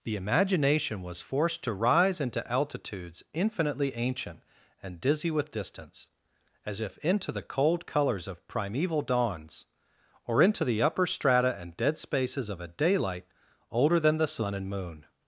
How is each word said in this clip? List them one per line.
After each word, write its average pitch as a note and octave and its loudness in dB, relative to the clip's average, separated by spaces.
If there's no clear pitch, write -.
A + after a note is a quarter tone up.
The A2 -4
imagination C#3 0
was F2 -6
forced D3+ -2
to A2+ -2
rise D3 2
into B2 -2
altitudes G#2 -4
infinitely D3 -2
ancient B2 -4
and F2+ -8
dizzy D3+ 2
with D3+ -2
distance, - -8
as G2+ -4
if G#2+ -4
into F3 0
the G2+ -4
cold E3 0
colours A#2+ 0
of - -12
primeval C3+ -2
dawns, A2+ -2
or A#2+ 4
into G3+ 4
the A2+ 2
upper D#3+ 2
strata B2+ 2
and F2 -10
dead C#3+ 2
spaces C3 -2
of F2 -6
a E2+ -6
daylight B2 0
older D3+ 4
than D#3 4
the D#3 2
sun G2+ -2
and G2 -4
moon. F2 -6